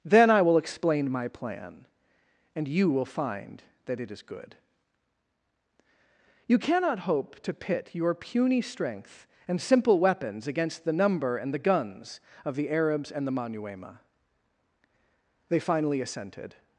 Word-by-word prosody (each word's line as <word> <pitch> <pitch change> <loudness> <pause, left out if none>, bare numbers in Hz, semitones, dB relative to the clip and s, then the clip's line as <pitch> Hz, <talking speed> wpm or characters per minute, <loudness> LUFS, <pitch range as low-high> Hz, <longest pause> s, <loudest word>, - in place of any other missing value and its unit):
Then 225 +2 +9
I 215 -3 +8
will 170 -2 +6
explain 155 -3 0
my 125 -1 -3
plan, - - -11 0.7
and 155 -1 -4
you 180 +6 +3
will 135 -3 +1
find - - -7 0.2
that 125 -1 -5
it 120 - -9
is - - -13
good. 475 +4 -15 1.9
You 245 0 +6
cannot 345 +5 +1
hope - - -3
to - - -5
pit - - -4
your 170 0 0
puny 245 +7 +1
strength 245 +3 -8 0.2
and 180 0 -2
simple 240 -8 +5
weapons 145 - 0
against 165 +2 -3
the 160 -1 -1
number 165 -10 +1
and 135 +3 -6
the - - -1
guns 145 - -1 0.3
of 145 -3 -4
the 145 0 -3
Arabs 155 -2 0
and 145 -2 -4
the - - -3
Manyuema." 105 -7 -8 1.5
They 165 -1 +3
finally 150 -5 0
assented. 100 -5 -10
160 Hz, 145 wpm, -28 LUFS, 135-195 Hz, 1.9 s, Then